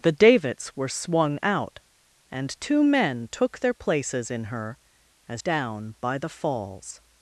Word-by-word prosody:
The 165 Hz, -, +5 dB
davits 225 Hz, -, +6 dB
were 135 Hz, -1 st, -4 dB
swung 160 Hz, -1 st, 0 dB
out, 200 Hz, -1 st, -1 dB, 0.5 s
and 135 Hz, +1 st, -6 dB
two 295 Hz, +1 st, +2 dB
men 240 Hz, -, +3 dB
took 250 Hz, 0 st, -2 dB
their 250 Hz, -1 st, +1 dB
places 130 Hz, -, -2 dB
in 115 Hz, -2 st, -5 dB
her 110 Hz, +1 st, -8 dB, 0.5 s
as 120 Hz, -2 st, -9 dB
down 110 Hz, -9 st, -3 dB
by 125 Hz, +2 st, -2 dB
the 165 Hz, +3 st, -7 dB
falls. 110 Hz, -, -6 dB
135 Hz, 150 wpm, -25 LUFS, 120-180 Hz, 0.5 s, davits